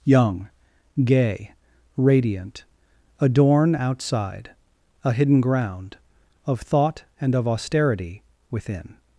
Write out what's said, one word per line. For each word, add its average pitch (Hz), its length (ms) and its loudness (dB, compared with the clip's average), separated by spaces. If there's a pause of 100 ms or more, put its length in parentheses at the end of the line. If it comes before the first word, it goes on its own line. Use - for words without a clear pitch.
young, 110 440 2 (560)
gay, 120 480 0 (460)
Radiant, 120 640 0 (560)
adorn 147 560 4
outside; 120 800 -6 (520)
a 135 80 0
hidden 139 280 2
ground 113 580 -4 (480)
Of 127 160 -4
thought - 420 0 (160)
and 131 160 0
of 120 100 -2
austerity 113 800 -4 (260)
within. 101 440 -10 (240)